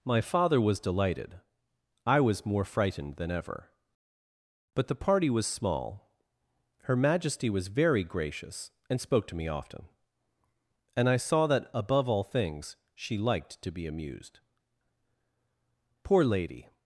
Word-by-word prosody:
My 120 -3 +2
father 175 +3 +3
was 105 -3 +2
delighted, 90 -1 -2 0.7
I 140 +4 +6
was 105 -8 +1
more 100 -2 0
frightened 90 -9 -2
than 85 -1 -5
ever. 85 -1 -7 1.0
But - - 0
the - - -2
party 195 -6 +3
was 115 -4 +1
small, 95 +6 -4 0.7
her 130 - +2
Majesty 145 -2 +2
was 95 -2 -2
very 145 - +3
gracious 80 -3 -7 0.2
and - - 0
spoke - - +1
to - - -11
me 80 -1 -5
often, 75 -4 -8 1.1
and 120 +1 +4
I 125 0 +5
saw 155 +5 +3
that 140 -5 +1
above 125 +4 +1
all 100 -3 +2
things 80 -6 -4 0.2
she 110 - -5
liked 105 - -2
to - - -7
be 85 - -9
amused. 75 -3 -10 1.6
Poor 195 -3 +5
lady! 85 - -2
105 Hz, 140 wpm, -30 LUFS, 85-135 Hz, 1.6 s, I